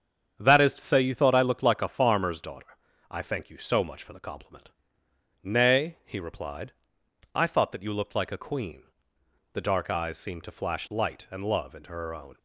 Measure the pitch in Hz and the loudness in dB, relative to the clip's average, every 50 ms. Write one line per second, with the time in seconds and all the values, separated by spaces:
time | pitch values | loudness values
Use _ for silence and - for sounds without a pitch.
0 | _ _ _ _ _ _ _ _ 104 123 143 143 143 135 - - - - 151 135 | _ _ _ _ _ _ _ _ 6 8 8 8 8 4 2 -2 -2 2 4 4
1 | 131 131 127 - 147 131 127 131 131 127 123 - 135 123 107 - 101 95 - - | 4 2 0 4 4 4 6 4 4 2 0 2 4 2 4 4 -2 -6 0 2
2 | 131 120 107 98 92 87 82 80 - - 69 65 - - - _ _ _ _ _ | 4 4 4 4 2 -2 -4 -6 -8 -12 -14 -14 -18 -20 -20 _ _ _ _ _
3 | _ _ - 85 90 - 104 87 - - 85 - - - 127 110 92 78 69 - | _ _ -10 -10 -6 -6 -6 -8 -8 -14 -16 -14 -4 0 0 0 0 0 -6 -14
4 | - - 82 92 - - 76 71 - _ 76 67 65 - _ _ _ _ _ _ | -16 -16 -18 -14 -12 -12 -12 -12 -16 _ -20 -20 _ -20 _ _ _ _ _ _
5 | _ _ _ _ _ _ _ _ _ 95 107 120 123 123 127 135 151 170 165 _ | _ _ _ _ _ _ _ _ _ -2 0 4 4 6 4 4 2 -2 -10 _
6 | _ _ - 101 85 82 - - 80 73 71 76 92 131 _ _ _ _ _ _ | _ _ -10 -8 -8 -8 -10 -8 -8 -8 -8 -8 -10 -12 _ _ _ _ _ _
7 | _ _ _ _ _ _ _ 127 160 165 - - 110 - - 98 92 107 104 104 | _ _ _ _ _ _ _ -2 -2 0 2 0 0 0 -2 -8 -6 -4 -4 -4
8 | 101 _ - 104 92 - 101 92 - - 143 139 110 82 71 65 - _ _ _ | -4 _ -2 -4 -2 -2 -6 -10 -8 -8 -6 -6 -6 -8 -10 -14 -20 _ _ _
9 | _ _ _ _ _ _ _ _ _ _ _ 107 87 104 98 92 87 - 92 85 | _ _ _ _ _ _ _ _ _ _ _ -4 -2 0 0 0 0 -2 -4 -2
10 | 85 82 82 - - - 87 85 - - - - 101 90 82 82 - - 107 110 | -2 -4 -6 -6 -8 -8 -8 -8 -10 -14 -10 -6 -4 -4 -4 -4 -6 -6 -2 -2
11 | 107 85 - - - _ 98 95 98 107 107 87 71 69 73 78 - - 85 85 | -2 -2 -4 -10 -16 _ -10 -8 -2 0 0 -2 -2 -6 -14 -18 -16 -12 -10 -8
12 | 82 82 80 78 69 69 65 _ | -8 -8 -8 -10 -12 -16 -20 _